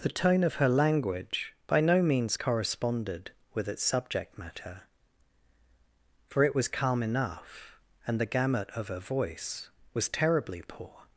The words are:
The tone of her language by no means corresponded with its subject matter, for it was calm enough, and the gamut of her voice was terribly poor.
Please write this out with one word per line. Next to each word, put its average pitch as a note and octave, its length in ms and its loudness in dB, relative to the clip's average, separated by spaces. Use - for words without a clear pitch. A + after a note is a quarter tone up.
The D3 80 -2
tone F3+ 340 4
of E3 120 2
her C3+ 140 4
language B2+ 840 0
by D3+ 120 4
no E3+ 220 4
means C3 340 2
corresponded A2+ 960 -2
with G#2+ 140 -2
its G#2 160 -6
subject - 560 -2
matter, F#2 440 -12
for C#3 160 4
it D3 100 4
was C3 140 2
calm B2+ 340 0
enough, A2+ 800 -4
and A#2 160 0
the A2+ 60 0
gamut B2+ 480 0
of A2 140 -6
her F#2 100 -6
voice - 720 -4
was A2+ 120 0
terribly D3+ 600 0
poor. - 300 -14